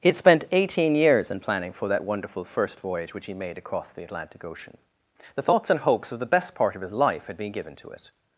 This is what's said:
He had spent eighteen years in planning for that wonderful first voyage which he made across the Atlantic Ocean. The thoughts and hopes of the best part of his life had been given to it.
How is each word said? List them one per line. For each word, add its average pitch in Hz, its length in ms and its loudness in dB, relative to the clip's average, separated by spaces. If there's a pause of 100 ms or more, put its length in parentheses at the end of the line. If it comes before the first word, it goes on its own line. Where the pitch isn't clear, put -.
He 180 80 6
had 165 80 2
spent 165 340 6
eighteen 180 440 2
years 147 340 4
in 95 120 -6
planning 92 340 -4
for 101 160 -6
that 98 160 0
wonderful 98 400 -6
first - 340 -4
voyage 87 340 -6
which 101 120 -12
he 101 80 -10
made 90 240 -8
across 90 340 -8
the 87 120 -14
Atlantic 85 420 -12
Ocean. - 320 -14 (580)
The 139 60 -4
thoughts 190 280 2
and 156 120 2
hopes 131 320 2
of 117 80 -8
the 123 60 -4
best 175 280 0
part 98 220 0
of 95 40 -10
his 92 120 -8
life 117 340 0
had 85 100 -12
been 104 160 -8
given 80 220 -8
to - 140 -20
it. - 220 -18 (260)